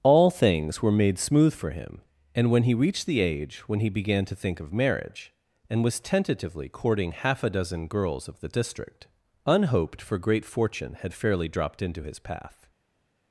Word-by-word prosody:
All 160 +7 +9
things 90 - +2
were 110 - +3
made 100 -3 +3
smooth 150 +4 +5
for - - -6
him; - - -12 0.3
and 120 +6 +3
when 120 0 +5
he 125 0 +4
reached 145 - +1
the 175 - +1
age 75 -5 -3
when 105 0 -1
he 110 - +1
began 100 -1 0
to 100 - -9
think 95 -4 -5
of 80 -2 -12
marriage, - - -1 0.4
and 115 +1 +1
was 115 -1 +1
tentatively 190 +2 -2
courting 100 -7 -1
half 130 +7 -1
a 115 - +1
dozen 90 -4 -4
girls 95 +1 -3
of - - -15
the - - -9
district, 120 0 -5 0.4
unhoped 100 - +2
for 105 +1 -4
great 110 +3 +1
fortune 115 -3 -3
had - - -7
fairly 95 -6 0
dropped 80 - -4
into 85 -3 -5
his 75 -1 -11
path. - - -12
105 Hz, 185 wpm, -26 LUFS, 90-120 Hz, 0.4 s, All